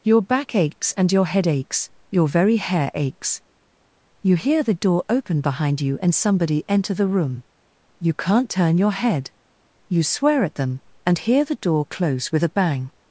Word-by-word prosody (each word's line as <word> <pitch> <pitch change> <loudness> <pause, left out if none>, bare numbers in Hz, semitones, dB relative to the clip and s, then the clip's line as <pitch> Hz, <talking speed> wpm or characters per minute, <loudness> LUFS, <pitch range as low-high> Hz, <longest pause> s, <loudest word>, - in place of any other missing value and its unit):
Your 220 0 +5
back 255 +5 -2
aches 165 -6 0
and 185 -1 +3
your 190 -1 +3
head 190 +1 +1
aches, 145 -4 -1 0.2
your 175 -5 +3
very 185 +9 +3
hair 175 -8 -1
aches. 140 -3 -3 0.8
You 185 -1 +5
hear 300 - +1
the 225 - +1
door 180 -1 +1
open 215 - 0
behind 145 0 -1
you 135 -1 -2
and 175 -2 +2
somebody 170 -8 +1
enter 200 0 0
the 200 - +1
room. 155 -11 -2 0.6
You 165 -1 0
can't 220 - +1
turn 175 -2 +2
your 205 +2 +3
head. 195 - -1 0.6
You 175 -2 +2
swear 280 - +2
at 160 -5 -3
them, 130 -1 -4 0.2
and 175 -1 +2
hear 265 +6 +2
the 305 0 -5
door 155 -4 +1
close 140 -6 -3
with 160 0 +1
a 170 - +2
bang. 150 -8 -1
180 Hz, 185 wpm, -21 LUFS, 150-205 Hz, 0.8 s, Your